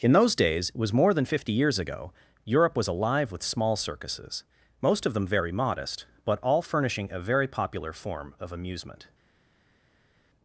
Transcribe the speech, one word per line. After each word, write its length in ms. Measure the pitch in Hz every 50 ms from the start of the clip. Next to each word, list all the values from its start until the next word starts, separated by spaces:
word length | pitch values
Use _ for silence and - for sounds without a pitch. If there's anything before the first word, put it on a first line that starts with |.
In 120 | - 120 143
those 220 | 190 233 240 -
days, 340 | - 101 82 78 85 90 -
it 60 | -
was 160 | 127 110 104
more 220 | 101 123 160 202 196
than 120 | 156 131
fifty 260 | - 156 151 - -
years 260 | 104 117 143 151 120
ago, 340 | 95 85 78 71 - 71 90 _ _ _ _ _ _ _
Europe 320 | 107 113 151 170 160 -
was 120 | 127 104
alive 440 | - 87 90 107 113 131 147 147 110
with 120 | 95 85 -
small 320 | - - 120 110 110 110
circuses; 680 | 104 - - 76 - - - - - - - - - - _ _ _ _ _ _ _
most 240 | - 139 208 202 -
of 80 | 175 110
them 140 | 107 98
very 240 | 90 104 98 87 85
modest, 560 | 87 104 131 123 - - 69 - - - - _ _ _ _
but 140 | 117 104 -
all 220 | - 127 139 165 170
furnishing 480 | - - 151 139 120 - 107 101 98
a 80 | 95 90
very 280 | 87 104 123 139 135
popular 460 | 135 - - 101 90 - 90 78 80 78
form 400 | - - 104 87 76 71 71 73 _
of 120 | 92 87
amusement. 580 | 87 85 90 90 92 85 - - - - - - _ _ _ _ _ _ _ _ _ _ _ _ _ _ _ _ _ _ _ _ _ _ _ _ _ _